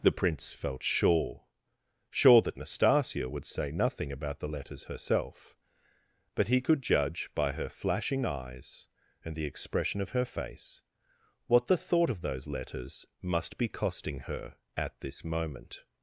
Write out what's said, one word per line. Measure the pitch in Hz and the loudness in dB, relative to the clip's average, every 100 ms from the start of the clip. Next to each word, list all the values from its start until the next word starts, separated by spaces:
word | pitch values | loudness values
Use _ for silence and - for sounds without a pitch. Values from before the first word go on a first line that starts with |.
The | 98 | 4
prince | - 90 78 - | 4 0 2 -2
felt | - 71 65 | -2 -4 -4
sure | - - 98 85 65 60 _ _ _ _ _ _ _ | -2 2 4 4 2 -8 _ _ _ _ _ _ _
sure | - 135 120 | 4 8 8
that | 87 67 | 6 -6
Nastasia | 71 - 107 143 135 - 64 | -4 4 4 4 2 -4 -4
would | 71 | -4
say | - - 73 | -4 -2 -2
nothing | 82 123 - 73 | 0 -2 -2 -6
about | 67 73 71 | -4 -6 -4
the | 76 | -4
letters | 76 - 69 | -6 -8 -10
herself; | - 69 - 107 64 - - _ _ _ _ _ _ _ _ | -8 -8 0 0 0 -12 -20 _ _ _ _ _ _ _ _
but | - 98 | -2 2
he | 127 | 2
could | 123 151 | 4 2
judge | - 78 71 82 - | 4 2 2 -4 -6
by | - 71 | 0 0
her | 71 69 | 0 -6
flashing | - 95 95 - 135 | -2 -2 0 -2 -2
eyes | 110 69 64 64 - - - _ _ _ | -2 -2 -6 -12 -12 -14 -16 _ _ _
and | 82 | -8
the | 78 | -4
expression | 76 - - 92 82 98 | -4 -4 -2 -2 -2 -2
of | 95 | -2
her | 123 | -2
face | 123 - 60 57 - - _ _ _ _ _ _ | -2 -4 -6 -8 -12 -12 _ _ _ _ _ _
what | - 120 - | 4 4 6
the | 180 | 0
thought | - 175 165 | 4 2 2
of | 95 | 0
those | 78 65 71 | -2 -4 -4
letters | 67 64 67 62 - - _ | -4 -4 -6 -6 -8 -12 _
must | 90 87 - - | 0 0 0 -2
be | 117 | -4
costing | - 101 - - 69 | 0 -2 0 -4 -6
her | - 69 53 - _ - | -6 -6 -6 -16 _ -6
at | 73 _ | -6 _
this | 69 - | -6 -4
moment. | 82 82 82 64 57 - _ _ | -2 -2 -2 -6 -12 -18 _ _